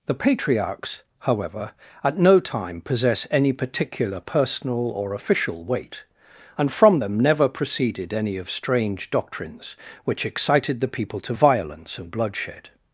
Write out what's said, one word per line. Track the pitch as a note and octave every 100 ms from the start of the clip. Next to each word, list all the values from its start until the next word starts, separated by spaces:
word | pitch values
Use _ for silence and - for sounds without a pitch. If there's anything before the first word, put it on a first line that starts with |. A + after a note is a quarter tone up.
| -
The |
Patriarchs, | C3 C4+ C#4 - A2+ F#2 G2+ - - _ _
however, | - A2 E2+ G#2+ A2 _ - -
at | C#3+ D#3
no | F3+ F#3+
time | - A#2 F2+ E2+
possess | - B2 B2 A2 -
any | D3 C#3
particular | B2+ C3 - D3+ - A2 F#2
personal | - D#3 C3 - C3+ A#2+ A#2+
or | G#2 G2+
official | G2+ - G3 - E2
weight, | E2+ A#2+ - - - _ _ - - -
and | C#3+
from | - G#3+ E3+
them | G2+ G#2
never | C#3 D3 C3+
proceeded | - C#3 - B2 G2 F2
any | G#2+ G#2+ F#2+
of | F2+
strange | - - B2+ G#2+ F#2+ -
doctrines | B2+ - - D#2+ - - - - -
which | - A2
excited | G#2+ - - D3 - A#2+
the | B2+
people | - G#2 G#2
to | -
violence | A2 D3 A#2+ D#2+ D2+ E2 -
and | F2
bloodshed. | A2 A2 - - - - _ _